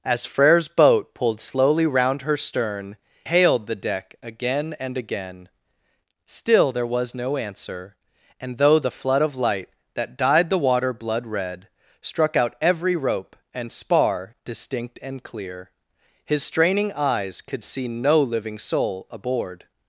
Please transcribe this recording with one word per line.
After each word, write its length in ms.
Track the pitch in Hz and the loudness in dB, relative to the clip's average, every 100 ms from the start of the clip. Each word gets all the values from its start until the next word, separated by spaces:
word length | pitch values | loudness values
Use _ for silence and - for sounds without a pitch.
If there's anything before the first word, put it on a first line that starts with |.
As 220 | 131 120 | -2 -2
Frere's 420 | - - 143 170 160 | -2 4 6 6 2
boat 460 | - 147 113 - | 4 6 6 0
pulled 260 | - 120 110 | -4 -2 -2
slowly 460 | - 131 135 156 | -4 0 2 2
round 380 | 165 131 127 135 | 2 2 0 -2
her 140 | 131 147 | -4 -4
stern, 580 | - - 113 101 98 104 _ _ | -2 -4 -4 -6 -10 -16 _ _
hailed 420 | - 175 175 127 107 | 0 4 4 2 -2
the 80 | |
deck 400 | 107 107 95 - - | -6 -4 -4 -6 -18
again 520 | 120 113 123 139 156 160 | -16 -6 -2 -2 -4 -8
and 180 | 131 127 | -6 -6
again. 520 | 110 107 95 92 92 _ _ _ _ _ _ _ _ | -6 -6 -6 -12 -20 _ _ _ _ _ _ _ _
Still 440 | - - 220 143 | -8 4 6 6
there 160 | 123 120 | 2 -2
was 260 | 120 123 | -2 -2
no 240 | 127 123 143 | -4 -4 -4
answer, 600 | 107 101 - 92 95 _ _ _ _ _ | -4 -8 -8 -8 -10 _ _ _ _ _
and 180 | 127 120 | -10 2
though 220 | 143 156 | 4 4
the 140 | 131 | 2
flood 280 | - 131 135 | -4 0 0
of 140 | 151 | 0
light 340 | 131 120 98 92 _ _ | 0 -2 -2 -6 _ _
that 220 | - 110 127 | -8 -8 -2
dyed 320 | 127 156 170 | 4 4 4
the 100 | 185 | 2
water 340 | 135 123 127 | 2 2 0
blood 340 | 120 113 113 120 | -4 -4 -4 -2
red 400 | 104 92 92 95 _ _ _ | -6 -4 -8 -16 _ _ _
struck 360 | - - 156 143 | -8 0 2 2
out 180 | 120 _ | 0 _
every 340 | 165 170 180 | 0 2 0
rope 400 | 175 131 104 95 - _ | 0 0 -2 -6 -20 _
and 200 | 127 120 | -10 -6
spar 640 | - - 165 117 95 98 _ | -6 2 4 4 0 -6 _
distinct 540 | - 117 - 120 120 - | -10 -8 -4 -4 -6 -10
and 220 | 135 135 | -10 -10
clear, 460 | - 110 92 90 92 _ _ _ _ _ | -10 -10 -8 -10 -14 _ _ _ _ _
his 200 | - 147 | -2 0
straining 480 | - - 170 196 208 | 0 2 2 2 -2
eyes 480 | 151 143 113 98 90 | -2 -2 0 -4 -10
could 240 | - 123 | -10 -6
see 240 | - - 123 | -4 -4 -4
no 320 | 117 135 160 | -2 2 2
living 380 | 131 113 107 107 | 2 -2 -4 -6
soul 480 | - 156 113 95 - | -2 -2 -2 -4 -10
aboard. 540 | 113 127 127 95 90 - _ | -10 -4 -2 -4 -10 -18 _